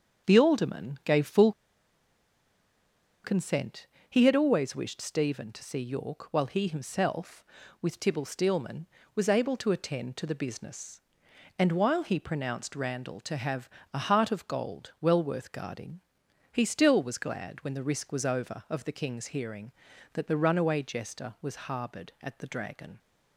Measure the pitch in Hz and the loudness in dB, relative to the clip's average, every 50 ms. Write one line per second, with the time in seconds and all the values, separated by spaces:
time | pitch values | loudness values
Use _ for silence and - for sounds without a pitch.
0 | _ _ _ _ _ - 190 226 277 330 311 233 175 - - - 82 123 143 - | _ _ _ _ _ 8 10 10 10 8 6 4 2 -2 -2 -8 -8 -10 -10 -6
1 | _ - 151 151 147 - - 208 208 226 - _ _ _ _ _ _ _ _ _ | _ 4 4 4 4 4 6 8 8 8 6 _ _ _ _ _ _ _ _ _
2 | _ _ _ _ _ _ _ _ _ _ _ _ _ _ _ _ _ _ _ _ | _ _ _ _ _ _ _ _ _ _ _ _ _ _ _ _ _ _ _ _
3 | _ _ _ _ _ - 202 185 - - 175 139 135 120 - - - _ _ _ | _ _ _ _ _ 0 0 0 0 0 -2 -2 -2 -6 -12 -16 -20 _ _ _
4 | _ _ - 254 240 262 262 277 302 294 240 160 139 - - 139 - - - - | _ _ 4 6 6 8 6 6 4 4 4 4 2 -2 -4 -6 -6 -6 -8 -10
5 | - - _ 156 151 147 139 - 113 107 110 - - - - 135 123 120 131 135 | -12 -4 _ 0 0 0 0 -4 -8 -12 -14 -16 -14 -8 -6 -6 -6 -4 -6 -6
6 | - - 147 _ - - - 156 139 127 - 196 202 185 156 147 127 - - - | -6 -8 -10 _ -12 -2 0 0 0 2 -2 -2 -2 -2 -4 -6 -8 -6 -2 0
7 | 190 147 - - 175 - - - _ _ - - - - - _ - 170 - _ | 0 0 0 -4 -10 -12 -20 -20 _ _ -20 -20 -20 -20 -12 _ -4 -4 -4 _
8 | - 202 156 156 139 - - - 180 190 190 165 120 117 113 143 170 _ _ _ | -2 -2 0 0 -6 -6 -4 -2 0 0 0 0 -4 -6 -10 -12 -12 _ _ _
9 | - _ _ 220 196 214 202 226 247 277 262 226 - 220 180 - - - 147 123 | -20 _ _ -2 2 4 4 2 2 0 -2 -2 0 0 0 0 -2 -8 -6 -6
10 | 123 127 127 - - 151 156 139 147 127 113 - - 147 - - - - - - | -6 -8 -8 -8 -6 -6 -4 -4 -4 -6 -6 -10 -12 -14 -14 -14 -16 -16 -18 -20
11 | _ _ _ _ _ _ - - - - _ - 185 180 165 175 202 247 311 349 | _ _ _ _ _ _ -20 -20 -20 -16 _ 2 2 2 4 4 4 4 2 0
12 | 330 - 196 - _ - 170 147 131 127 120 120 - - - 139 135 127 127 127 | 2 0 0 -2 _ -4 -4 -2 -2 -4 -4 -6 -8 -10 -6 -6 -4 -4 -4 -6
13 | 127 - - 95 _ - 160 131 113 143 135 131 120 _ - - - _ - 131 | -8 -10 -12 -12 _ -8 -6 -4 -2 -4 -4 -4 -8 _ -20 -20 -16 _ -6 -6
14 | - - 202 214 220 - 220 180 - - 139 127 - - 98 71 - - _ _ | 2 4 4 4 4 2 -2 -6 -4 -6 -6 -6 -4 -6 -10 -12 -16 -20 _ _
15 | 147 165 170 175 160 143 135 117 - - - - - 92 - - - - 156 180 | 4 4 4 4 2 -2 -6 -6 -8 -10 -12 -10 -10 -10 -10 -12 -12 -14 -14 -16
16 | _ _ _ _ _ _ _ _ _ _ _ 240 233 - - - 302 302 269 202 | _ _ _ _ _ _ _ _ _ _ _ 0 0 0 2 4 6 6 6 4
17 | 131 120 120 - - - 113 98 90 85 - 131 - 147 135 135 127 143 143 - | 2 -2 -8 -6 -6 -6 -6 -6 -8 -10 -12 -10 -8 -6 -6 -4 -2 -2 -2 -4
18 | - - 156 135 120 135 127 127 120 - - 110 - _ 156 139 - - - - | -4 -4 -4 -2 0 0 0 0 -2 -6 -10 -12 -6 _ -6 -6 -6 -8 -6 -6
19 | 160 135 120 117 - - - 143 120 113 107 104 104 127 _ _ _ - - - | -6 -6 -6 -8 -10 -8 -6 -6 -6 -6 -10 -12 -14 -16 _ _ _ -20 -20 -20
20 | - _ _ 160 151 - 160 151 156 160 165 180 170 160 156 147 135 - - 120 | -20 _ _ -8 -2 0 0 4 4 4 4 4 2 2 0 0 -2 -4 -6 -8
21 | 117 - - - 131 117 110 _ - 143 - - - - 135 123 120 117 - 98 | -8 -8 -12 -10 -10 -12 -10 _ -10 -10 -10 -8 -8 -6 -6 -6 -6 -8 -10 -14
22 | 95 - _ _ - 135 - _ - 123 - 127 104 - - - - 78 101 117 | -16 -16 _ _ -12 -12 -10 _ -12 -8 -8 -8 -8 -8 -12 -14 -16 -18 -18 -20
23 | _ _ _ _ _ _ _ | _ _ _ _ _ _ _